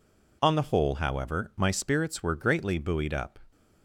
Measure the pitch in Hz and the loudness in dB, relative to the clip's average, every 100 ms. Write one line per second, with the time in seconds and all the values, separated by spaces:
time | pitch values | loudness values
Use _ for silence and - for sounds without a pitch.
0 | _ _ _ _ 156 156 147 95 71 69 | _ _ _ _ 2 2 2 2 2 0
1 | 73 67 65 82 110 - 95 95 - 143 | -2 -2 -2 -4 -4 0 0 0 0 0
2 | 160 - 87 78 117 160 101 85 76 80 | 0 -4 -2 0 2 2 0 -2 0 0
3 | 76 73 62 - - _ _ _ | 0 -2 -6 -12 -20 _ _ _